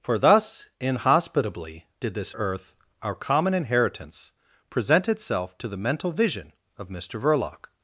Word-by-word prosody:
For 120 -2 0
thus 215 - +5
inhospitably 110 - +1
did - - -4
this - - -5
earth, 95 -2 -5 0.3
our - - -3
common 190 +4 +1
inheritance, 120 -9 -1 0.4
present 170 +8 +3
itself 95 - -2
to 120 - -5
the 100 -2 -8
mental 145 - -2
vision 225 0 -1 0.2
of 100 -2 -12
Mister 90 +4 -8
Verloc. 150 0 0
125 Hz, 140 wpm, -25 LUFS, -, 0.4 s, thus